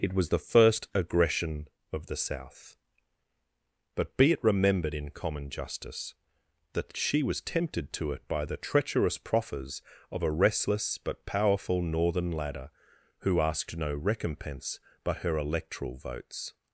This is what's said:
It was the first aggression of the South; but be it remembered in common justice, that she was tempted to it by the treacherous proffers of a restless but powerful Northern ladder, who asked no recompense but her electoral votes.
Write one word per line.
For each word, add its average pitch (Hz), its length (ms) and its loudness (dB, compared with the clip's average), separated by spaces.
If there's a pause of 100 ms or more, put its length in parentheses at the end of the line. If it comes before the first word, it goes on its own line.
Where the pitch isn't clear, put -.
It 92 120 0
was 92 160 2
the 85 100 4
first - 560 6
aggression 82 720 2 (260)
of 78 140 -6
the 73 100 -6
South; - 580 -8 (1160)
but - 240 -2
be 139 140 6
it - 120 0
remembered 95 520 4
in 73 160 -6
common 73 400 -6
justice, - 640 -10 (580)
that - 240 -4
she - 240 0
was 101 180 0
tempted - 540 -2
to 76 180 -2
it - 160 -8
by 76 180 -2
the 76 120 -4
treacherous - 600 0
proffers - 640 -4 (280)
of 82 120 -4
a 80 80 2
restless 104 680 2
but - 300 -8
powerful 98 560 0
Northern 85 480 0
ladder, 73 400 -6 (480)
who 90 220 2
asked 78 360 -2
no 78 160 -2
recompense 76 840 -4 (240)
but 85 140 0
her 82 180 0
electoral 73 640 -4
votes. - 560 -10 (200)